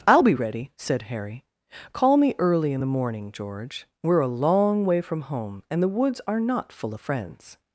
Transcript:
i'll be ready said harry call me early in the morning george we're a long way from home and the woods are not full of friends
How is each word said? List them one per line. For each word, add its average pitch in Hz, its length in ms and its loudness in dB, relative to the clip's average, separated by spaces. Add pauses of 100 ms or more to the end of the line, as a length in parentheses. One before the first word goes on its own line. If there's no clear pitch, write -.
i'll 269 160 8
be 208 120 6
ready 110 420 -6
said 123 260 -2
harry 107 420 -8 (480)
call 269 240 4
me 285 220 4
early 165 340 2
in 131 100 0
the 131 60 0
morning 117 460 -2
george 101 540 -10 (160)
we're 165 180 2
a 131 80 0
long 196 560 2
way 175 160 2
from 160 220 -6
home 110 460 -8
and 170 140 0
the 190 60 2
woods 240 380 -2
are 220 140 -2
not 240 320 -4
full 110 220 -8
of - 60 -12
friends 107 600 -8 (160)